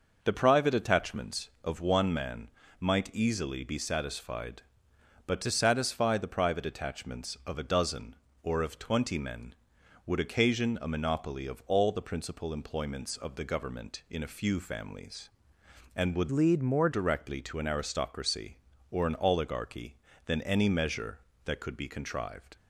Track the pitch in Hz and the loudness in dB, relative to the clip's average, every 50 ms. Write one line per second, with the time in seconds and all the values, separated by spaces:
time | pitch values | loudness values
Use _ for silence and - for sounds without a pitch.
0 | _ _ _ _ _ 113 101 - - 127 135 147 143 147 131 113 - - 95 85 | _ _ _ _ _ -2 0 6 6 8 8 8 6 4 2 2 4 4 4 4
1 | - - - 71 62 53 - - - - _ _ - 85 82 80 85 90 92 95 | 4 0 -8 -8 -8 -6 -8 -10 -10 -10 _ _ -6 -6 -4 -2 2 4 4 4
2 | 95 95 87 76 67 64 60 60 57 - _ _ - - - _ 90 92 95 98 | 4 2 0 0 -2 -4 -8 -10 -12 -16 _ _ -20 -20 -12 _ 0 2 2 2
3 | 95 - - 101 110 117 113 95 82 69 65 65 65 - 76 71 - - 87 80 | 0 -2 -2 0 0 0 0 -2 -4 -4 -4 -6 -6 -6 -6 -6 -2 -2 -2 -2
4 | 71 69 - - - - 62 57 58 60 58 - _ _ _ _ _ _ _ _ | -2 -4 -8 -10 -8 -8 -8 -8 -8 -10 -12 -16 _ _ _ _ _ _ _ _
5 | _ _ _ - _ - 92 90 - 123 110 - 117 113 120 127 127 - - - | _ _ _ -14 _ -2 -2 -2 -2 -2 0 4 4 4 4 4 0 -4 0 0
6 | 117 113 113 104 95 90 - - 90 87 85 85 78 80 - - 78 69 67 - | 2 2 2 2 0 -2 0 2 2 2 2 0 -4 -6 -6 -6 -8 -8 -8 -8
7 | - 65 62 62 64 - - - - - 80 76 76 - 90 90 87 82 - 60 | -10 -10 -10 -8 -8 -10 -12 -10 -8 -8 -6 -6 -2 2 4 4 4 2 -2 -8
8 | 57 58 - _ _ _ _ _ - 82 80 80 80 76 - _ - - 110 117 | -10 -14 -18 _ _ _ _ _ -2 0 0 0 0 -2 -4 _ -2 2 2 2
9 | 123 - 98 76 69 64 60 58 58 - - _ _ _ _ _ _ - - - | 2 2 -2 -2 -2 -4 -8 -10 -12 -16 -18 _ _ _ _ _ _ -20 -20 -16
10 | _ - 90 87 85 - - 123 117 123 117 113 120 117 117 - - 80 78 76 | _ -2 0 0 0 0 4 4 4 4 4 2 0 -2 -2 -2 -2 -2 -2 0
11 | 78 80 80 78 - 76 69 67 67 65 65 - - - 95 98 101 104 - 92 | 2 2 0 0 -2 -6 -6 -6 -6 -8 -8 -10 -4 2 4 4 4 4 2 -2
12 | 85 - 87 82 - - 85 - 87 82 78 76 71 - - 80 76 71 69 67 | -6 -4 -6 -6 -6 -8 -10 -8 -6 -6 -6 -6 -8 -4 -4 -4 -2 -2 -6 -8
13 | 64 - - - - 80 67 71 78 69 85 78 - 65 62 60 57 53 - - | -8 -10 -10 -8 -8 -10 -6 -8 -4 -2 -2 -4 -2 -6 -8 -8 -10 -12 -14 -16
14 | _ _ - 80 76 - - - 107 104 98 87 - - 60 55 53 50 50 50 | _ _ -8 -8 -6 -8 -8 -2 0 2 2 0 -2 -6 -8 -8 -8 -10 -12 -12
15 | 50 - - - - - _ _ _ _ _ _ _ - - - - - - - | -14 -14 -14 -16 -16 -18 _ _ _ _ _ _ _ -20 -20 -20 -20 -10 -2 0
16 | 90 90 85 87 90 80 135 143 156 165 170 156 131 127 131 147 160 170 131 107 | 0 2 4 2 2 2 4 4 6 6 4 4 2 2 2 4 2 2 2 2
17 | 92 87 76 73 - - 69 67 65 - - 80 76 76 76 73 73 - - 82 | 2 2 2 2 -2 -8 -8 -8 -8 -6 -6 -2 -2 0 0 0 -2 -2 -2 -2
18 | 67 - - - 64 - - - 53 - - - _ - _ _ - _ - 90 | -4 -4 -6 -4 -4 -2 -2 -4 -6 -12 -16 -20 _ -20 _ _ -16 _ 0 2
19 | 87 82 78 - - 95 90 85 78 76 71 60 58 - - 62 60 - - _ | 2 2 2 4 4 4 4 4 2 -2 -4 -6 -6 -6 -10 -12 -12 -12 -14 _
20 | _ _ - - - - 82 80 - - 98 101 104 101 95 82 80 76 - - | _ _ -20 -16 -4 -2 -2 -2 0 2 4 4 4 4 4 4 2 0 -2 -4
21 | 55 55 - - - _ _ _ _ 82 73 - - - 67 - 71 67 - 76 | -6 -8 -8 -12 -20 _ _ _ _ -4 -4 -4 -4 -8 -6 -6 -8 -8 -6 -8
22 | 71 - - 71 57 50 50 - - - - _ _ | -8 -6 -4 -4 -6 -6 -10 -14 -18 -20 -20 _ _